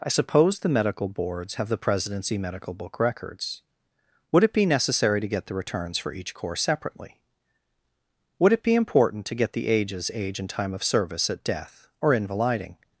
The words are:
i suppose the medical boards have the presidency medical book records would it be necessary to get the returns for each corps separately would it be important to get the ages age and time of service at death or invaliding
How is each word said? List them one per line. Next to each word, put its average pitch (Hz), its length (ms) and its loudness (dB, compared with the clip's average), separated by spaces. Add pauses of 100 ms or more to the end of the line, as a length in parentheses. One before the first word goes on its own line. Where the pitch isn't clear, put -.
i 147 60 -4
suppose 156 500 4
the 190 100 0
medical 107 400 2
boards 90 460 -6
have 107 140 -4
the 110 80 0
presidency 101 600 -2
medical 92 360 -6
book 90 260 -12
records - 600 -4 (680)
would 175 120 6
it 220 100 0
be 208 120 4
necessary 123 560 2
to 107 60 -4
get 101 180 -2
the - 80 -8
returns 90 460 -4
for - 120 -6
each 87 220 -10
corps 85 220 -6
separately - 640 -4 (1200)
would 190 140 6
it 220 100 -2
be 226 100 4
important 123 540 2
to 117 80 -6
get 117 180 0
the 120 140 -2
ages 101 440 0
age 98 280 -6
and 95 100 -6
time 98 240 -4
of 95 100 -6
service 85 460 0
at 95 140 -6
death - 460 -6 (120)
or 147 140 4
invaliding 101 600 -2 (240)